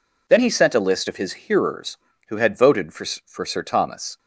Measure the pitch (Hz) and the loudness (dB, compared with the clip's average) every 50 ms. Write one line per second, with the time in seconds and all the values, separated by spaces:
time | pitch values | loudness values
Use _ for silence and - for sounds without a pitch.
0 | _ _ _ _ _ _ 180 220 254 233 - - 170 151 - 117 98 92 95 - | _ _ _ _ _ _ 4 4 4 0 2 2 2 2 4 2 2 2 0 -2
1 | - - - - 101 90 - - - - 214 175 104 78 - - - - - _ | -2 -8 -6 -6 -8 -8 -8 -14 -6 -2 0 0 0 0 -4 -6 -14 -16 -16 _
2 | _ _ _ _ _ _ 110 104 117 110 101 98 120 143 135 107 85 78 - - | _ _ _ _ _ _ -4 0 0 0 2 4 4 4 6 4 -4 -6 -10 -14
3 | 98 - - - _ _ - - 90 - - 90 82 - - 107 87 65 - - | -12 -10 -12 -12 _ _ -12 -12 -10 -8 -8 -8 -6 -2 -2 -2 -2 -2 -6 -14
4 | - - - _ _ | -14 -14 -14 _ _